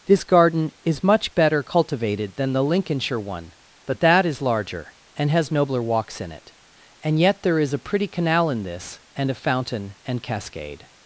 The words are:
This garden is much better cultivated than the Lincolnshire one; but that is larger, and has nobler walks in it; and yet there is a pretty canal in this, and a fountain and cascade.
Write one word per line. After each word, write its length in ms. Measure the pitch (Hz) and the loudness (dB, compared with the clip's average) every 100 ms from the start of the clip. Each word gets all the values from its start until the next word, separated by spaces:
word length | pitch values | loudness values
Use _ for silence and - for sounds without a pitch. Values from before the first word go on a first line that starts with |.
| - | 4
This 160 | 196 | 4
garden 480 | - 175 170 160 156 - | 6 6 6 2 -4 -4
is 200 | 165 151 | -4 0
much 320 | 185 214 - | 2 2 2
better 260 | - 156 151 | 2 2 2
cultivated 760 | - 175 160 127 110 104 104 113 | 0 0 0 -2 -2 -2 -4 -4
than 160 | 135 | -2
the 100 | 131 | 0
Lincolnshire 560 | 143 180 180 139 - 120 | 0 0 0 -4 -4 -6
one; 340 | 101 87 85 - _ _ | -6 -10 -12 -20 _ _
but 160 | - 131 | -6 2
that 260 | 165 175 175 | 4 4 2
is 160 | 135 | -2
larger, 520 | 135 113 98 85 76 - _ - | 0 0 -2 -10 -12 -20 _ -4
and 140 | 147 | 0
has 200 | 165 147 | 0 2
nobler 300 | 151 139 131 | 0 0 0
walks 400 | 113 113 107 - | 0 -2 -2 -10
in 100 | 87 | -10
it; 220 | 76 - - _ _ - _ | -12 -18 -20 _ _ -20 _
and 180 | 156 156 | -2 2
yet 220 | 180 202 | 2 2
there 180 | 185 160 | 0 0
is 140 | 143 | 0
a 60 | 135 | -2
pretty 280 | - 202 202 | -4 -2 -2
canal 440 | - 165 165 170 | -2 0 2 0
in 100 | 120 | -2
this, 380 | 95 87 - - _ | -6 -10 -12 -18 _
and 160 | - 135 | -4 -4
a 40 | |
fountain 600 | 127 151 127 127 113 98 - | -2 -2 -2 -2 -6 -8 -12
and 160 | - 123 | -8 -6
cascade. 680 | - 107 - 82 73 73 - _ | -4 -8 -8 -12 -12 -12 -18 _